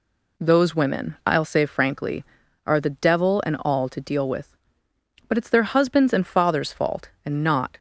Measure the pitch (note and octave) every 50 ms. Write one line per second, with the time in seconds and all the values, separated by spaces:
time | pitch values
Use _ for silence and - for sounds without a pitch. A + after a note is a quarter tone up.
0 | _ _ _ _ _ _ _ _ E3 D#3+ E3 E3+ F3 E3+ D#3+ D#3+ D3 C3+ - -
1 | - - D#3 _ _ - E3 E3 D#3 - - D#3 D3+ C#3+ - - C3+ C3+ - -
2 | - - - - - _ _ _ _ _ _ _ _ - D#3 D3+ C#3 D3+ C#3 _
3 | - E3 E3+ E3+ F3+ F#3+ G3 G#3 - D#3+ D3+ - - D3+ C#3 C3+ C3 B2+ - C#3+
4 | C3+ - C#3+ C#3+ C#3 C3 B2+ - - _ _ _ _ _ _ _ _ _ _ _
5 | _ _ _ _ _ _ A3+ A#3 - - - A#3 G#3+ - - C4+ C#4 B3+ - C#4+
6 | C4+ B3+ - F#3+ F3+ - - F#3 F3 F3 D#3 C#3+ - - - - - - - -
7 | - - _ _ _ D3+ D3 D3 D3+ D#3+ D3+ C3 B2+ - - -